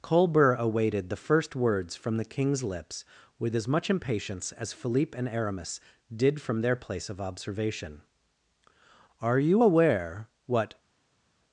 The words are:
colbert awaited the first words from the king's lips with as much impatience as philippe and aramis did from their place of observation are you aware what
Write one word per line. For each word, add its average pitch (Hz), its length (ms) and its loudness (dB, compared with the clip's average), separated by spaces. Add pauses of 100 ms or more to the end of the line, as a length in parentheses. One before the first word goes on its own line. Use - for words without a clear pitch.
colbert 156 560 4
awaited 107 540 0
the 101 60 -2
first - 400 -2
words 104 400 0
from 113 220 -2
the 110 60 -2
king's 135 380 -2
lips 92 420 -8 (360)
with 117 140 -2
as 110 140 -2
much 156 220 0
impatience 107 640 -2
as - 200 -10
philippe 131 460 -2
and 127 100 -4
aramis 104 520 -6 (360)
did 139 240 2
from 113 220 -2
their 123 140 2
place 98 340 -8
of 95 100 -10
observation 95 840 -6 (1160)
are 120 200 2
you 180 240 4
aware 110 680 4 (200)
what 113 260 0 (800)